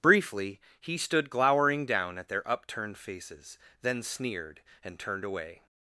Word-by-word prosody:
Briefly 100 - +6 0.2
he 165 +2 -4
stood 155 -3 +2
glowering 140 +3 +5
down 90 -8 0
at 90 - -11
their - - -2
upturned 105 -2 -4
faces, 90 -2 -12 0.2
then 125 0 0
sneered, 115 - -5 0.2
and - - -12
turned 100 0 -5
away. 95 -1 -7
120 Hz, 145 wpm, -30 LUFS, 100-145 Hz, 0.2 s, Briefly